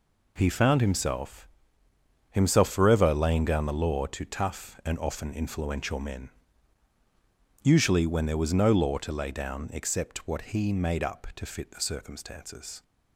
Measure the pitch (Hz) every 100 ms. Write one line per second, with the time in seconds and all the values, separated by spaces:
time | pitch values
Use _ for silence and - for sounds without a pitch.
0 | _ _ _ - 92 - 123 147 110 90
1 | 73 64 69 - - _ _ _ _ _
2 | _ _ _ 98 95 110 95 - 98 113
3 | 85 73 82 82 78 78 73 73 82 69
4 | 69 - - - 95 - - - - 82
5 | 78 - 76 78 78 - 73 73 - 67
6 | 71 65 65 _ _ _ _ _ _ _
7 | _ _ _ _ _ _ 135 156 - 90
8 | 82 82 78 78 78 92 107 104 71 69
9 | - 73 69 67 67 67 76 78 - -
10 | 82 - - 78 - 107 104 98 85 85
11 | 73 - - - - - - - - 76
12 | - 71 - - - - - - _ _
13 | _